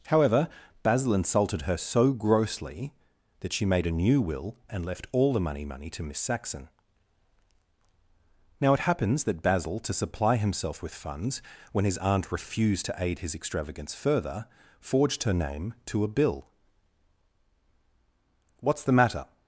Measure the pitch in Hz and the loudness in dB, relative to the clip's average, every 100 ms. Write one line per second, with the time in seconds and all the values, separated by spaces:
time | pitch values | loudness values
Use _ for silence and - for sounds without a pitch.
0 | - 160 139 117 165 - - _ 110 123 | 2 4 6 4 2 -6 -20 _ 0 2
1 | 135 98 87 107 101 82 71 85 - 120 | 4 2 2 2 2 0 -2 -4 0 4
2 | 131 127 107 110 110 - - - 139 _ | 4 2 4 4 2 -4 -10 -10 -12 _
3 | _ _ _ _ 90 - 98 92 85 82 | _ _ _ _ -8 0 2 2 2 2
4 | 98 143 90 67 87 - _ 101 87 90 | 4 4 2 -4 -8 -12 _ -6 -6 -8
5 | - 127 139 120 82 71 73 67 80 - | -4 0 2 2 -2 -4 -8 -10 -12 -8
6 | 78 73 - 120 - 71 65 _ _ _ | -8 -8 -6 -6 -6 -12 -14 _ _ _
7 | _ _ _ _ _ _ _ _ _ _ | _ _ _ _ _ _ _ _ _ _
8 | _ _ _ _ _ _ 139 139 - 175 | _ _ _ _ _ _ 2 4 2 0
9 | 104 147 - 85 90 95 80 104 - - | 0 2 0 0 2 2 0 -6 -6 -4
10 | 95 - 107 120 104 92 82 - 82 - | -6 0 2 2 0 -2 -6 -6 -10 -10
11 | 80 71 110 - - - - 104 101 90 | -10 -6 -6 -8 -14 -20 -4 0 0 0
12 | 95 98 - 87 - - 110 95 - - | 2 0 0 -6 -6 0 2 0 -4 -4
13 | 90 87 80 - - 85 73 73 73 - | -2 -2 -6 -8 -6 -4 -4 -10 -12 -4
14 | 139 147 73 87 - _ - _ - 131 | 0 0 -2 -8 -12 _ -20 _ -2 2
15 | 143 - 113 92 73 73 95 - - 107 | 2 0 0 0 0 -4 -8 -10 -6 -2
16 | 104 107 143 69 - _ _ _ _ _ | 0 0 0 -2 -12 _ _ _ _ _
17 | _ _ _ _ _ _ _ _ _ _ | _ _ _ _ _ _ _ _ _ _
18 | _ _ _ _ _ _ 123 151 - 127 | _ _ _ _ _ _ -2 0 4 6
19 | 120 - 67 _ | 6 2 -10 _